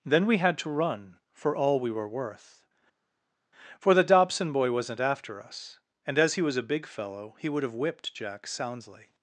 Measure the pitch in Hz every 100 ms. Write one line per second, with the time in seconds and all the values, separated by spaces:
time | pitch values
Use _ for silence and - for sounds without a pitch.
0 | - 151 208 214 180 160 160 147 165 110
1 | 98 87 _ _ 151 147 139 139 123 110
2 | 107 120 120 101 - _ _ _ _ _
3 | _ _ _ _ _ - - - 196 185
4 | 165 185 185 - 170 139 127 120 113 120
5 | 131 139 - 101 - - - - _ _
6 | - 139 160 190 156 127 113 156 156 -
7 | 101 98 107 _ 156 147 135 113 156 170
8 | - - 107 101 - - 123 123 107 101
9 | 107 _